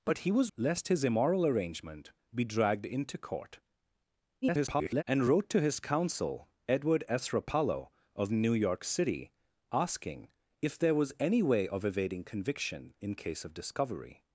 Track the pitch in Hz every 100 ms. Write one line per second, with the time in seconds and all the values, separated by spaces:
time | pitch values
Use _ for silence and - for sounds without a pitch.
0 | - 160 180 220 247 - 127 170 - 180
1 | 131 113 139 190 165 117 87 80 80 78
2 | - _ _ 117 120 107 104 104 101 127
3 | 139 - - 67 - - _ _ _ _
4 | _ _ _ _ 262 156 135 143 - 131
5 | - 135 127 165 - 202 151 - - 147
6 | 175 - 78 64 - _ - 135 143 160
7 | - 123 - 113 - 151 135 69 65 _
8 | _ - 101 110 113 117 101 92 - -
9 | 160 73 64 _ _ _ _ 123 175 -
10 | - 65 - _ _ _ 151 - 165 151
11 | 143 - 147 240 165 110 95 98 104 98
12 | 95 90 - 104 95 143 - 73 64 _
13 | 101 101 - 78 82 80 - - 135 82
14 | 60 - _